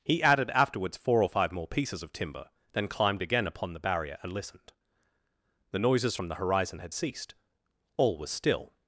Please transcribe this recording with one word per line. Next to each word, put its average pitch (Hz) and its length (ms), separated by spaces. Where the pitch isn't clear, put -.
He 160 200
added 139 280
afterwards 110 460
four 117 260
or 92 60
five 92 220
more 87 160
pieces 131 360
of 82 80
timber; 67 380
then 101 160
climbed - 340
again 110 240
upon 87 280
the 80 60
barrier 80 420
and 90 100
listened. - 400
The 95 80
noises 120 360
from 90 160
the 82 60
horizon 92 440
had 80 160
ceased; - 420
all 110 220
was 73 120
still. - 440